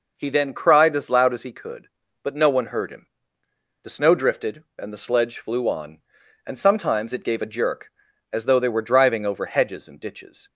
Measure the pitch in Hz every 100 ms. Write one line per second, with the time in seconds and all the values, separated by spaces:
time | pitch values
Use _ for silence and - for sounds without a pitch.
0 | _ _ 143 143 139 135 175 151 160 147
1 | 135 123 127 123 127 - 87 64 _ _
2 | _ _ 143 139 151 131 113 117 95 -
3 | _ _ _ _ _ _ _ _ - -
4 | 147 165 127 - 113 147 _ - 107 104
5 | - 120 120 - - 120 117 82 76 80
6 | _ _ _ _ - 127 196 208 165 107
7 | 113 120 120 113 110 110 104 - - _
8 | _ _ _ 113 113 131 123 113 110 131
9 | 131 113 104 98 90 143 120 90 78 71
10 | 107 - 87 - -